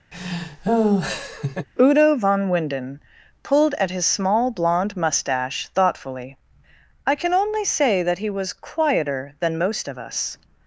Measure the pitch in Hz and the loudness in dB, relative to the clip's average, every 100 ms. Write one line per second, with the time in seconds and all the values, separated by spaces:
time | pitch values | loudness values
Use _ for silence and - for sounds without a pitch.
0 | _ 175 180 170 - - 196 233 214 196 | _ -14 -8 -8 -8 -6 0 2 4 2
1 | 147 - - - 139 185 - - 262 294 | 0 -8 -10 -8 -6 -6 -8 4 6 8
2 | 302 285 196 196 196 175 156 135 127 143 | 6 4 2 2 2 0 0 -4 -6 -12
3 | _ - - _ - 196 208 - 185 185 | _ -20 -20 _ 2 4 4 2 -2 0
4 | - - 190 220 254 226 165 170 202 190 | -2 -2 0 2 0 0 0 2 0 -2
5 | 165 - - 127 127 - - - 185 - | -2 -2 -2 -2 -2 -6 -4 2 2 0
6 | 135 131 127 - _ _ _ - _ _ | -10 -10 -12 -16 _ _ _ -20 _ _
7 | - 294 349 359 415 427 403 - 269 190 | -2 0 0 0 0 -2 -4 0 2 2
8 | 175 175 208 196 190 - - - 311 196 | 0 -2 -2 -4 -6 -10 -10 -2 2 2
9 | 143 135 139 139 170 165 180 220 - 127 | 0 -4 -8 -4 -4 0 -2 -2 -8 -10
10 | 117 - - - _ _ | -10 -8 -8 -10 _ _